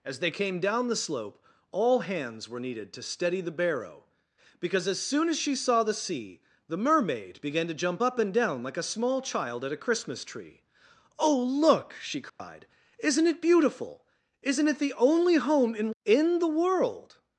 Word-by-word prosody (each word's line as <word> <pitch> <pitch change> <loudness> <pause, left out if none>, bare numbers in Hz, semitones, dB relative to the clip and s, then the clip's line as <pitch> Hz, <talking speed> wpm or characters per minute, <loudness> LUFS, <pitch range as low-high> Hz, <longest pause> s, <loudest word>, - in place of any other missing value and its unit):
As 135 - -8
they 175 -1 +1
came 190 +1 -3
down 225 +7 0
the 230 - -1
slope 220 +2 -4 0.3
all 250 +2 +3
hands 120 - -6
were 120 +1 -9
needed 125 -2 -9
to - - -13
steady 175 +1 -2
the 175 -2 -6
barrow, 175 +2 -3 0.6
because 185 +1 -1
as 190 -1 -1
soon 290 - +1
as 315 - 0
she 295 -4 0
saw 250 -3 +3
the 215 -1 0
sea 180 - -7 0.3
the 165 - -5
Mermaid 205 - +1
began 160 +3 -2
to 165 - -5
jump 175 +6 -2
up 250 0 +1
and 215 -4 0
down 215 - +1
like 130 +5 -8
a 170 - -2
small 240 +10 -1
child 135 - -4
at 135 - -5
a 150 - -9
Christmas 235 -2 -2
tree. - - -15 0.6
"Oh, 305 -3 +4
look!" 280 +5 +3
she - - -6
cried, - - -17 0.3
"isn't 320 - +3
it 330 -1 0
beautiful? 345 - +2 0.4
Isn't 300 +2 +2
it 300 - -1
the 280 -2 -1
only 330 +8 +5
home 265 -5 +3
in 220 +1 -2
in 345 -4 +4
the 340 - +2
world?" 375 +10 0
235 Hz, 185 wpm, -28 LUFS, -, 0.6 s, only